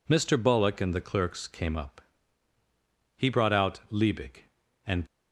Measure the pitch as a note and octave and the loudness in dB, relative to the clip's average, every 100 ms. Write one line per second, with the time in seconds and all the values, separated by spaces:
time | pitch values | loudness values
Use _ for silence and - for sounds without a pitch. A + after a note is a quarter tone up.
0 | - D#3 - C3+ A2 A#2 G2+ G#2 F#2 F2 | 2 0 2 2 4 4 2 0 -2 -2
1 | - G#2 F2 - - - E2+ D#2+ C#2+ - | -2 -2 -2 -6 -14 -6 -4 -4 -8 -16
2 | _ _ _ _ _ _ _ _ _ _ | _ _ _ _ _ _ _ _ _ _
3 | _ _ C3 B2 G#2+ G2+ F#2+ - - G#2 | _ _ 0 2 2 2 0 -4 -8 0
4 | A2 D#2 C#2 - _ _ _ _ - F2 | 0 0 -10 -18 _ _ _ _ -4 -4
5 | D#2+ _ _ | -4 _ _